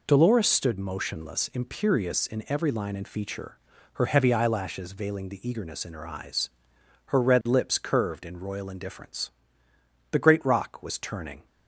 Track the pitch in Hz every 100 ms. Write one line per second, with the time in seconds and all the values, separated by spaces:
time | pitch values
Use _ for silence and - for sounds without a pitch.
0 | - 143 170 240 202 - 131 98 98 95
1 | - 87 80 - - 123 123 - 214 143
2 | 90 87 - 110 - 143 160 110 101 98
3 | 98 110 104 - 80 _ _ _ _ -
4 | 123 147 127 117 117 110 92 - 87 95
5 | 101 101 95 95 123 113 82 78 87 80
6 | 78 76 71 - - _ _ _ _ _
7 | _ 135 123 127 117 127 - - - 131
8 | 98 80 87 87 98 98 98 95 92 -
9 | - - - _ _ _ _ _ _ _
10 | _ 139 160 156 135 120 - - 82 -
11 | - 101 76 71 _ _